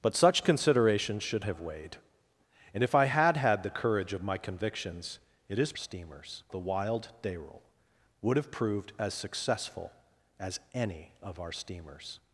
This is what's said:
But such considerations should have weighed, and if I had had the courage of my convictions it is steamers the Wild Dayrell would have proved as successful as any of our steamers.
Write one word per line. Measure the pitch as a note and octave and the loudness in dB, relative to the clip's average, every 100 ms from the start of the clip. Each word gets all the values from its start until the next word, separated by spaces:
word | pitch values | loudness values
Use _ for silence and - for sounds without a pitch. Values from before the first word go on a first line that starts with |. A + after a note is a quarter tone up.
But | A#2 | 2
such | - F3 F3 | 6 6 8
considerations | - D3+ - B2 A2+ G#2 - G#2 | 2 4 6 6 6 4 0 -4
should | - G#2+ | -2 -2
have | G2 E2 | -2 -4
weighed, | E2 D#2 D#2+ - _ _ _ _ _ _ - | -8 -10 -12 -18 _ _ _ _ _ _ -10
and | G#2 | 0
if | B2 | 4
I | C#3+ C3+ | 6 6
had | D3+ E3 D3+ | 6 4 4
had | C3 G#2 | 4 2
the | G2+ | 0
courage | - A#2 G#2 F2+ | -2 0 0 -2
of | G2 | -4
my | G2 F#2+ | -4 -4
convictions | - F#2 G#2+ - F2+ E2+ F2 - _ _ - | -6 -4 -4 -4 -10 -10 -12 -14 _ _ -6
it | G2+ | -2
is | D3+ - | -2 -4
steamers | - F2+ E2 C#2+ - - _ | -12 -12 -14 -16 -16 -18 _
the | F#2+ | -8
Wild | F2+ F#2+ G2+ A2+ - - | -4 -2 0 -2 -4 -8
Dayrell | G#2 F2 D2 - _ _ _ _ _ _ | -8 -6 -12 -18 _ _ _ _ _ _
would | G#2+ C3+ | 0 2
have | D3 | 0
proved | - A2 G#2 G2 - | -2 0 0 -6 -4
as | G#2 | -4
successful | - G2+ - - A#2+ - - E2+ _ _ _ _ _ | -4 -8 -6 -2 -2 -2 -10 -14 _ _ _ _ _
as | F#2+ - _ | -8 -8 _
any | B2+ A2 E2 - _ | -4 -4 -4 -16 _
of | G2 F2+ | -12 -10
our | E2+ | -10
steamers. | - - F2 D#2+ C2 - - _ | -10 -10 -12 -12 -16 -16 -18 _